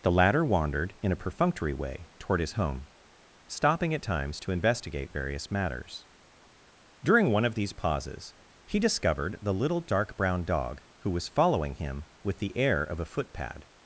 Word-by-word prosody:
The 90 - +5
latter 95 - +6
wandered 85 - +1
in 100 - +1
a - - +2
perfunctory 95 - 0
way 70 +5 -8
toward - - 0
his - - -2
home, 65 +1 -2 0.6
stopping 160 +2 +2
at 155 - -1
times 75 -1 -3
to - - -5
investigate 95 - 0
various 70 +3 -5
matters. 95 -11 -4 1.0
During - - +7
one 105 +3 +4
of 120 -2 +1
these 100 -4 -2
pauses - - -4 0.3
he 210 - 0
discovered 220 0 +2
the 100 -1 0
little 150 - +1
dark 105 - -1
brown 90 -2 +1
dog 60 -6 -2 0.2
who 100 - -2
was 85 -1 -2
following 70 -3 +3
him 70 0 -7 0.2
with 100 -1 -3
the 100 -3 -4
air 135 +1 +4
of 85 - -6
a 85 - -3
footpad. - - -7
95 Hz, 170 wpm, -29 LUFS, 75-115 Hz, 1.0 s, During